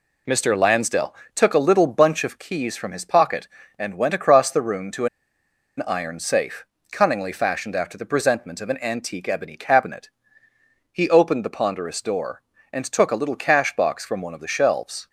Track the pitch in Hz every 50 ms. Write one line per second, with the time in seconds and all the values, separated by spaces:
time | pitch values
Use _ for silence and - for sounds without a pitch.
0 | _ _ _ _ _ 131 131 - - 120 107 95 95 101 110 117 113 - - 92
1 | 71 - _ - - _ _ - 226 208 - 151 135 160 196 190 175 139 110 -
2 | 151 160 156 - - 123 - _ - - 190 156 123 117 - - - 98 90 90
3 | - - - 170 160 - - - - _ _ - - _ _ - 101 104 92 87
4 | 117 147 190 185 - 160 143 135 131 - - 147 120 113 101 95 95 98 - -
5 | 120 117 _ _ _ _ _ _ _ _ _ _ _ _ _ - - - 95 90
6 | 87 80 85 82 - - - 107 92 - - - - _ _ _ _ _ - -
7 | 208 175 123 101 95 95 87 - 113 98 90 - - 110 90 92 87 - - 101
8 | 113 - 143 139 - 135 120 117 - 87 87 - 107 101 135 131 120 113 117 120
9 | 117 - 107 92 90 - 95 90 90 80 78 _ - - 135 131 - 87 - -
10 | - _ _ _ _ _ _ _ _ _ _ _ _ _ _ _ _ _ _ -
11 | 175 - 170 165 165 165 156 123 101 110 - - 117 101 95 90 87 85 - -
12 | _ 113 101 90 76 60 - - _ _ _ _ _ _ - 131 131 - - -
13 | 202 - 117 110 143 143 123 - - - 151 143 131 - - - 90 80 - -
14 | - - 113 98 90 85 82 76 73 - - - 143 123 82 62 57 - - -
15 | - _